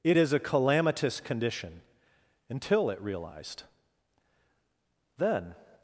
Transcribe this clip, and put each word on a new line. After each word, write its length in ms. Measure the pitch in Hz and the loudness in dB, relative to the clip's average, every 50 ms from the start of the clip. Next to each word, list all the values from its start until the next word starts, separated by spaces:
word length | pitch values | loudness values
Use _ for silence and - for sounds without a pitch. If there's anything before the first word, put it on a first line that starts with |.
| - | 4
It 140 | 160 175 | 4 6
is 160 | 165 165 135 | 6 4 4
a 80 | 147 139 | 2 0
calamitous 800 | - - - 139 131 135 143 160 165 160 - - - 131 - - | 0 2 2 2 4 4 4 4 4 2 0 0 -2 -2 -2 -6
condition 640 | - - 135 113 117 117 - - - 85 80 87 _ _ _ _ _ _ _ _ _ _ _ _ _ | -6 -6 -4 -2 -2 -2 -4 -6 -10 -12 -16 -18 _ _ _ _ _ _ _ _ _ _ _ _ _
until 420 | _ 120 135 - - 202 214 196 117 | _ -8 -8 0 2 2 2 2 0
it 120 | 98 - | -2 -4
realized. 640 | 98 104 98 87 82 85 78 76 - - - - - _ _ _ _ _ _ _ _ _ _ _ _ _ _ _ _ _ _ _ _ _ _ _ _ _ _ _ _ _ _ | -6 -6 -6 -6 -8 -10 -12 -14 -14 -14 -16 -16 -18 _ _ _ _ _ _ _ _ _ _ _ _ _ _ _ _ _ _ _ _ _ _ _ _ _ _ _ _ _ _
Then..." 380 | - 170 220 208 101 85 87 85 - - - - _ | -2 -2 0 0 -2 -4 -8 -16 -18 -20 -20 -20 _